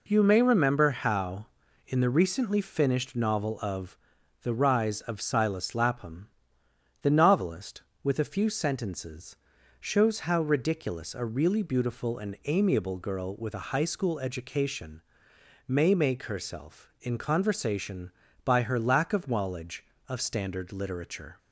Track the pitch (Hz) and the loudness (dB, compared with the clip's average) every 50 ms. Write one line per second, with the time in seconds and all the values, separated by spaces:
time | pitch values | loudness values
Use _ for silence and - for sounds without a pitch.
0 | _ - 208 214 208 196 208 226 247 254 247 185 147 135 143 143 151 147 131 - | _ 2 4 6 6 8 6 6 6 6 6 6 4 4 4 4 4 2 2 0
1 | - 123 107 98 95 90 92 98 107 _ _ _ _ _ _ _ _ - 131 127 | -2 0 0 0 -2 -4 -6 -8 -10 _ _ _ _ _ _ _ _ -2 0 2
2 | 127 123 123 151 185 185 - - 247 190 202 208 190 - - - 147 131 127 127 | 2 4 4 4 2 2 2 -2 -2 0 0 -2 -2 -2 0 0 2 2 2 0
3 | - - - 120 117 110 107 104 101 107 110 - - 104 95 95 92 92 - _ | -2 -4 -4 -2 0 0 0 0 -2 -4 -4 -4 -4 -4 -4 -4 -6 -10 -14 _
4 | _ _ _ _ _ _ _ _ - 123 117 117 139 139 131 117 113 110 104 - | _ _ _ _ _ _ _ _ -4 -4 0 2 2 2 4 2 2 0 -2 -4
5 | - - 110 101 - - - 117 110 107 95 90 - - - 120 117 123 123 - | -6 -8 -8 -6 -4 0 2 2 2 2 0 -4 -6 -6 -2 0 0 0 0 -4
6 | - 85 82 87 104 - _ _ _ _ _ _ _ _ _ _ _ _ _ _ | -10 -12 -12 -14 -16 -18 _ _ _ _ _ _ _ _ _ _ _ _ _ _
7 | - 143 147 156 160 185 202 143 98 85 82 87 104 - - - _ _ _ _ | 0 2 6 8 8 8 6 4 2 -6 -8 -10 -14 -14 -16 -18 _ _ _ _
8 | _ 139 135 - 147 - - 196 214 220 - - - 147 135 127 120 101 90 - | _ -2 0 0 -2 -2 0 0 0 0 0 -2 -2 -2 -2 -2 -4 -6 -6 -6
9 | - 82 78 80 - - - _ _ _ _ _ _ _ _ _ - - - 202 | -10 -12 -14 -14 -16 -18 -20 _ _ _ _ _ _ _ _ _ -10 0 4 4
10 | 214 226 208 - - 160 175 170 160 151 151 135 120 156 160 160 - 107 90 82 | 4 4 2 -2 -2 0 0 0 4 2 2 2 2 0 -2 0 -2 -4 -4 -4
11 | 78 - - 120 120 113 110 131 156 180 202 220 196 - 131 127 120 120 - - | -8 -10 -6 -6 -6 -2 0 0 2 2 2 0 -2 0 0 0 0 0 -4 -2
12 | - 117 117 120 104 101 98 - _ 143 156 185 208 196 147 110 90 95 92 92 | -4 -4 -4 -4 -6 -8 -8 -6 _ 0 0 2 4 4 2 2 2 -2 -6 -4
13 | - 101 95 92 92 92 101 - 113 107 - 98 - - - 135 160 165 - - | -4 -4 -4 -2 -4 -4 -6 -6 -6 -6 -6 -8 -8 -4 -2 -2 -2 -2 -2 -2
14 | 196 175 165 147 131 127 - 127 123 - - 147 139 139 - - 85 78 78 82 | -2 -2 -2 -2 -4 -6 -6 -8 -10 -6 -2 -2 -2 -2 -4 -8 -10 -12 -14 -18
15 | _ _ _ _ _ _ _ _ _ - - _ _ - 127 139 156 180 202 180 | _ _ _ _ _ _ _ _ _ -20 -20 _ _ -2 0 2 4 4 4 4
16 | 156 131 131 131 - - 107 90 - - - 78 73 76 - - - _ _ _ | 4 2 0 -2 -4 -6 -6 -6 -6 -8 -10 -10 -12 -16 -20 -20 -20 _ _ _
17 | - 123 120 113 - - 151 170 190 214 196 - - 117 104 98 - - 98 92 | -6 -4 -4 -4 -2 0 0 0 2 0 -2 -2 -2 -2 -2 -2 -4 -8 -8 -10
18 | 90 90 _ _ _ _ _ _ _ 135 123 123 120 104 127 120 113 120 127 143 | -10 -12 _ _ _ _ _ _ _ 2 2 2 2 0 -2 0 2 4 4 2
19 | 165 - - 190 - 139 120 107 98 95 90 85 82 87 - - _ _ _ _ | 2 2 -2 -2 0 0 -2 0 0 -2 -4 -6 -8 -10 -12 -14 _ _ _ _
20 | _ - 131 117 - - - 110 98 95 90 92 90 - 101 95 98 95 90 87 | _ -8 -6 -6 -4 -4 -2 -2 -2 -2 -4 -6 -6 -6 -6 -6 -4 -4 -4 -6
21 | 85 - - - 78 73 - _ _ _ | -8 -10 -12 -14 -14 -16 -18 _ _ _